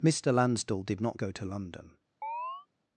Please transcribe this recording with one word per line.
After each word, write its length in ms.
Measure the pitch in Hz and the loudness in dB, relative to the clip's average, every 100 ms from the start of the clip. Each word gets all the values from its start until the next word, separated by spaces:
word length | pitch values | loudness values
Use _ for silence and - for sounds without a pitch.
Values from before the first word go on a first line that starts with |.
Mister 280 | 160 151 147 | 4 4 4
Lansdell 500 | 123 123 113 - 98 | 4 4 2 0 -4
did 180 | 101 101 | -2 0
not 220 | 113 - | 0 -2
go 140 | 101 | -6
to 120 | - | -4
London. 540 | 95 101 92 82 87 _ _ _ 440 906 508 1077 1077 _ _ | -8 -6 -8 -12 -18 _ _ _ -10 -8 -8 -12 _ _ _